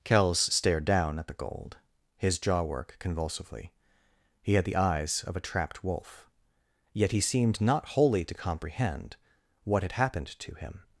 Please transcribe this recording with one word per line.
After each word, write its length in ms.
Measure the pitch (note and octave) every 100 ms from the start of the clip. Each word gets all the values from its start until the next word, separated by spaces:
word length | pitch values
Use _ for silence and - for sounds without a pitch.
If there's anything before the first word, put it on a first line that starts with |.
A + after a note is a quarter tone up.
Kells 360 | - A2 F#2 E2+
stared 460 | - - F#2 D#2+
down 340 | D#2 G2 D#2 D#2
at 80 | D#2+
the 60 |
gold. 440 | - - - - - _ _ _ _
His 220 | F#2+ F2
jaw 240 | G2+ F2+
work 340 | D#2+ C2+ - -
convulsively. 720 | F#2 E2 D#2+ - - A1 - _ _ _ _ _ _ _
He 120 | -
had 120 | G2+
the 100 | F2+
eyes 480 | - F#2 D#2 D#2+ -
of 100 | -
a 60 | F2+
trapped 420 | - G2 D#2+ -
wolf. 460 | F#2 F2 - - - _ _ _ _ _ _
Yet 180 | G#2+ G2
he 100 | A2
seemed 400 | - B2+ A#2 G2+
not 280 | G#2+ D3+ -
wholly 360 | - D3 G2+
to 80 | E2
comprehend 840 | - F#2 D#2+ D#2+ - A#2 C#2 - - _ _ _ _
what 200 | - G2+
had 100 | F2+
happened 340 | - B2+ E2+ C2+ -
to 160 | -
him. 260 | - D2 F2+ _ _